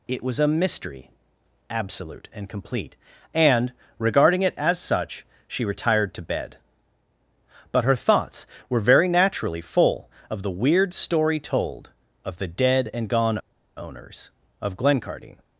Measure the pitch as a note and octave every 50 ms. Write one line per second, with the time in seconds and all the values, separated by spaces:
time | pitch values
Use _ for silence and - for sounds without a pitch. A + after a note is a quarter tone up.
0 | _ - C3 - - C3 A#2+ B2 D3+ D3 D#3 D#3+ F3+ F3+ - - - D#2+ C#2 C2
1 | B1+ _ _ _ _ _ _ _ _ _ _ _ _ _ A2+ A2+ G#2 G2 - -
2 | F2+ D#2 D2+ - - - - G#2+ G2+ - - G2+ - - B2+ A2+ D#2+ C2+ - _
3 | _ _ - _ _ _ - E3 D#3+ D3 B2+ A#2 A#2+ B2+ - _ _ _ _ _
4 | A2+ A2+ G#2 C#3 C#3+ E3+ F3 F#3 F#3+ F3+ - - C#3+ E3 F3+ - - - A#2+ F#2
5 | E2+ - - - - _ _ _ _ _ - - A#2+ G2+ G2 - - B2 A2 G#2+
6 | G#2 F#2+ - - E2+ - E2+ D#2 C2 - - - _ _ _ _ _ _ _ _
7 | _ _ _ _ _ _ _ _ _ _ _ - - _ - B2+ A2+ B2+ C3+ A#2+
8 | - - G#3+ D3+ F2+ - - - - _ - - - _ B2 A#2 G#2 A#2+ C3 D3
9 | F3+ F3+ F3 F3 F#3 G3 - - - F#2+ E2 E2+ E2 - - F3+ E3+ A#2 D#2 A1+
10 | - _ _ - - _ A2+ G#2 F#2 G2+ F2+ F2+ A2+ C#3 E3 F#3 G3 F#3 F3 -
11 | - - E3+ D#3+ D#3 D#3 D#3 D3+ - - - A#2+ F#2 D#2 C2 A#1 - - _ _
12 | _ _ _ _ _ G2+ E2+ - G2 F2 E2+ - B2+ B2+ B2+ C3 B2+ A#2 - A#2+
13 | A#2 G#2 A#2+ A#2 A2+ A2+ A2 G2+ _ _ _ _ _ _ _ - D#2+ E2 C2 A#1+
14 | - - - - - - _ _ _ _ _ _ G#2+ G2+ F#2+ - A#2 C#3+ C#3+ B2
15 | - - D#2 C#2 B1 G#1+ G1+ _ _ _ _